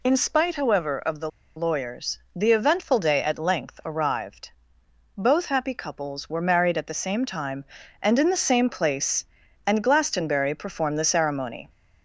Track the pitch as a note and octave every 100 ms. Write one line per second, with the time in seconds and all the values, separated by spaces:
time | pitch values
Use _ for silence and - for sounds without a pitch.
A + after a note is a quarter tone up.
0 | B3+ C4 - D4+ F4 D#4 C4+ G3 D3+ C#3
1 | - D#3 D#3 _ _ - E3 D3+ B2 B2
2 | - - _ F3 G#3+ A3 B3 F4 - A#3+
3 | D#3+ C#3+ D3+ D#3 D#3+ E3+ D3 - D#3 D#3
4 | D3+ A#2+ G#2 - - _ _ _ _ _
5 | _ - G#3 D#4 F4 C4+ C4 B3 D#3 C#3+
6 | C#3+ C#3+ - E3 F3+ F3 F3 E3 D3 D#3
7 | F#3 G#3 C4 F3+ C#3 C3+ - - - _
8 | G#3 A#3 E4 F#4 - B3 B3 - D#3+ C3+
9 | - - - _ _ _ - G#3+ A#3+ D4+
10 | C#4+ F#3+ D#3+ C#3+ C#3 D#3 G3 - D3+ D3+
11 | D#3+ E3+ D#3 C#3 B2+ A#2 - _ _ _